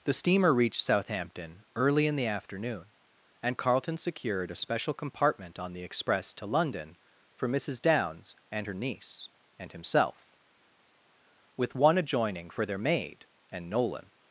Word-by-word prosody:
The 140 - +2
steamer 180 +5 +5
reached 120 -4 +3
Southampton 85 +3 -2
early 140 +5 +4
in 150 - 0
the 135 -4 0
afternoon, 105 -1 -5 0.6
and 120 +1 0
Carlton 130 +6 +1
secured 115 - -3
a 85 - -9
special 115 - -2
compartment 140 - -1
on 90 0 -7
the 90 0 -10
express 90 - -1
to - - -10
London 80 +3 -1 0.4
for 130 - -2
Missus 135 0 -1
Downs 140 - +2 0.2
and 105 -1 -4
her 100 - -6
niece 95 - -1 0.3
and - - -12
himself, 85 - +1 1.3
with 125 +1 -2
one 155 +7 +7
adjoining 110 - -1
for - - -2
their - - -4
maid - - -1 0.3
and 85 -2 -9
Nolan. 120 +3 -1
120 Hz, 145 wpm, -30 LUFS, 95-145 Hz, 1.3 s, one